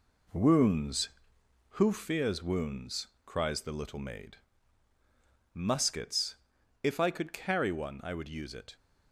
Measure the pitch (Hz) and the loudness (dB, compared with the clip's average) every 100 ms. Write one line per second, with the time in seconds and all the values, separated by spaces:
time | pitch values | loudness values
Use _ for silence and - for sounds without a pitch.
0 | _ _ _ 85 123 160 120 82 71 65 | _ _ _ 4 6 8 8 4 0 -4
1 | - - _ _ _ _ _ - 214 196 | -4 -8 _ _ _ _ _ 2 4 4
2 | - 160 127 85 85 90 78 67 62 - | -4 0 0 -2 -2 0 -2 -6 -8 -10
3 | - _ - 87 78 76 - 76 73 71 | -10 _ -6 -2 -2 -2 -6 -8 -6 -8
4 | 69 53 - - _ _ _ _ _ _ | -8 -10 -16 -20 _ _ _ _ _ _
5 | _ _ _ _ _ 85 92 135 - 73 | _ _ _ _ _ -2 0 2 0 -2
6 | 58 - - - _ _ _ _ 143 139 | -4 -2 -4 -8 _ _ _ _ -2 2
7 | 175 175 156 - - 185 117 80 71 69 | 0 0 -8 -6 -2 2 2 0 -4 -6
8 | 87 85 76 78 73 65 - - _ _ | -6 -6 -6 -6 -8 -10 -14 -20 _ _
9 | _ | _